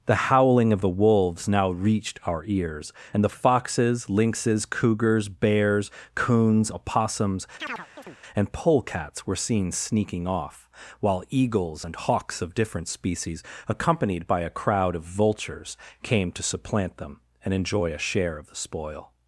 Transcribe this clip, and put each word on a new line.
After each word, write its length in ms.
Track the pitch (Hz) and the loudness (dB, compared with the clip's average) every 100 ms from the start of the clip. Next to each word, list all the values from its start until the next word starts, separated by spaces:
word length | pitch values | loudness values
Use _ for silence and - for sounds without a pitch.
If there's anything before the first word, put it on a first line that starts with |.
| - | 2
The 240 | 110 - | 0 4
howling 420 | 131 131 123 113 | 6 6 6 4
of 80 | 101 | 4
the 100 | 95 | 2
wolves 600 | 92 107 107 90 85 - | 4 4 6 2 -2 0
now 220 | 101 95 | 2 2
reached 500 | 90 101 107 - - | 2 2 0 -2 -8
our 200 | - 82 | -6 -6
ears, 480 | 87 98 85 76 - - - | -2 -2 -2 -6 -12 -18 -4
and 100 | 107 | 0
the 60 | 104 | 0
foxes, 800 | - 127 123 - - 120 120 - | 2 4 4 0 0 2 0 0
lynxes, 560 | 101 113 113 117 110 - | 2 2 0 0 0 0
cougars, 640 | - 120 110 113 110 101 | 0 2 4 2 2 0
bears, 600 | 95 110 104 104 104 98 - - | 0 2 4 4 2 -2 -12 -12
coons, 560 | - - 117 113 110 107 | -4 2 4 6 4 2
opossums, 760 | 92 - 120 110 - 104 95 - - - 240 160 - 196 139 - | -4 -2 0 0 -2 -2 -2 -6 -12 -10 -10 -12 -18 -18 -20 -8
and 160 | - 98 | -2 -2
polecats 760 | - 170 143 - 90 73 - | 0 2 2 2 -8 -8 -10
were 100 | - | -6
seen 360 | 95 - 110 90 | -6 -2 0 0
sneaking 560 | - - 110 98 90 90 | -4 -2 -2 -2 -4 -2
off, 420 | 92 71 - _ - - - | -4 -6 -14 _ -20 -20 -2
while 240 | 104 92 - | 0 0 0
eagles 520 | 135 131 110 87 78 | 0 2 0 -2 -8
and 140 | 87 | -12
hawks 460 | 82 - 110 - - | -6 -2 -2 -2 -8
of 140 | 85 | -6
different 340 | 101 110 87 80 | -4 -4 -4 -8
species, 520 | - 95 87 - 82 - - - | -6 -6 -4 -6 -10 -14 -14 -8
accompanied 580 | 107 - 165 113 87 85 | -2 0 0 0 -2 0
by 140 | 90 | -2
a 100 | 82 | -2
crowd 460 | - - 98 92 87 | -4 0 2 0 -2
of 60 | |
vultures, 760 | 82 95 107 107 - - - - - _ | -8 0 0 0 -8 -12 -14 -16 -20 _
came 300 | - 110 90 | -2 0 0
to 100 | - | -4
supplant 540 | - - - 107 90 - | -6 -6 -4 -2 -2 -6
them 240 | 73 71 _ _ | -16 -16 _ _
and 80 | 98 | -2
enjoy 400 | 95 90 101 85 | -2 0 -2 -2
a 60 | 76 | -4
share 380 | - 107 87 76 | -4 -2 -2 -4
of 100 | - | -14
the 80 | |
spoil. 580 | - - 85 76 76 - _ | -14 -10 -8 -10 -12 -16 _